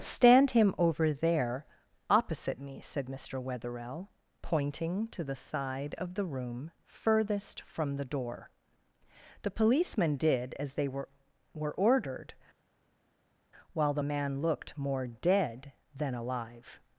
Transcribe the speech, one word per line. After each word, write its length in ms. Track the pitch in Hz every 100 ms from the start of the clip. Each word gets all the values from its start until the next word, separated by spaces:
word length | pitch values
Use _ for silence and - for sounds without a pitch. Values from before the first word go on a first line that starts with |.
"Stand 500 | - - 240 254 277
him 220 | 233 208 -
over 340 | 170 165 156
there 540 | 143 165 165 120 127 - _ _ _ -
opposite 500 | 214 - 160 - -
me," 220 | 139 135
said 260 | - 151 131
Mister 320 | 131 - 135
Wetherell, 680 | 127 123 123 120 120 147 196 _ _ _
pointing 680 | - 156 143 - 165 185 226
to 140 | -
the 120 | 139
side 580 | 135 - 143 135 135 147 -
of 160 | 175
the 100 | 180
room 460 | 185 131 123 120 156 _ _
furthest 760 | - - 220 208 208 - -
from 360 | - - 143 139
the 80 |
door. 440 | 135 143 120 - - _ _ _ _ _ _ - - -
The 80 | 196
policemen 680 | - 220 277 359 - 165 143
did 380 | 156 127 131
as 180 | - 147
they 140 | - 143
were 220 | 135 - _ _ _ _
were 220 | 156 151
ordered, 580 | - 208 262 143 127 - - - _ _ _ _ _ _ _ _ _ _ - -
while 220 | 165 147
the 100 | 147
man 400 | 143 147 143 139
looked 340 | 160 143 - -
more 320 | 139 135 127
dead 640 | 117 175 196 135 120 135 _ _ 135
than 180 | 143
alive. 680 | 123 120 127 117 120 - - _